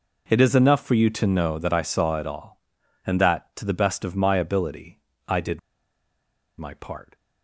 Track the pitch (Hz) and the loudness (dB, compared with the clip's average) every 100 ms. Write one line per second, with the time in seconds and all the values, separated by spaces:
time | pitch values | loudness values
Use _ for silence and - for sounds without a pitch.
0 | _ _ _ 113 127 127 131 143 - 117 | _ _ _ 2 4 6 6 4 2 2
1 | 113 110 101 92 85 78 87 85 80 - | 2 2 0 2 0 -2 -2 -2 -2 -2
2 | 80 78 76 73 - _ _ _ _ _ | 0 -2 -6 -10 -14 _ _ _ _ _
3 | - 92 92 80 _ - 101 90 101 - | -4 2 2 2 _ -8 -6 -2 -2 -2
4 | 92 95 95 95 87 98 80 73 80 _ | -6 -2 0 0 0 -2 -4 -8 -18 _
5 | _ _ - 92 90 78 _ _ _ _ | _ _ -6 -4 -4 -10 _ _ _ _
6 | _ _ _ _ _ - 76 73 - 85 | _ _ _ _ _ -14 -14 -14 -14 -14
7 | - _ _ _ | -14 _ _ _